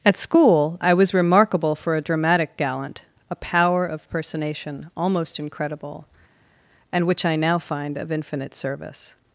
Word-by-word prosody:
At 205 -3 +5
school 175 - +4
I 180 -1 +4
was 190 +1 +4
remarkable 180 -3 +4
for 160 +1 -2
a - - -1
dramatic 160 +1 +1
gallant, 135 -2 -5 0.3
a - - -6
power 175 +1 +2
of 155 -3 -9
personation 155 -1 -7
almost 170 -3 -2
incredible, 150 -1 -8 0.9
and 175 -1 +1
which 180 0 0
I 165 -2 +2
now 165 +2 +1
find 145 -3 -7
of 150 +3 -8
infinite 150 -3 -6
service. 135 +1 -8
160 Hz, 150 wpm, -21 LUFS, 150-175 Hz, 0.9 s, At